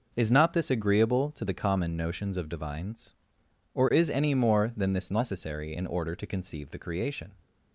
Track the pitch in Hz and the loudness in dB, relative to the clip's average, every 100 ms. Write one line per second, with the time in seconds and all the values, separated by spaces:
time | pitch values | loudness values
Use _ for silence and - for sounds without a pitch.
0 | _ - 110 131 160 170 - 120 104 104 | _ 0 4 6 4 2 0 2 4 4
1 | 110 123 147 - 95 90 101 95 85 82 | 4 2 0 -4 -4 0 2 2 0 0
2 | 82 - 101 92 78 78 76 73 95 113 | -2 -2 -2 -2 -4 -6 -4 -6 -8 -10
3 | - _ _ _ _ _ _ - 131 143 | -16 _ _ _ _ _ _ 0 2 4
4 | 165 139 147 135 117 107 110 117 95 95 | 2 0 0 2 4 4 2 0 0 0
5 | - 104 - 92 80 76 78 80 92 87 | 0 -2 -2 -4 -4 -6 -6 -4 -4 -2
6 | 80 85 - 95 - 76 71 - - 85 | -4 -6 -6 -6 -4 -8 -10 -10 -6 -4
7 | 127 - 95 - _ _ _ | -4 -6 -12 -18 _ _ _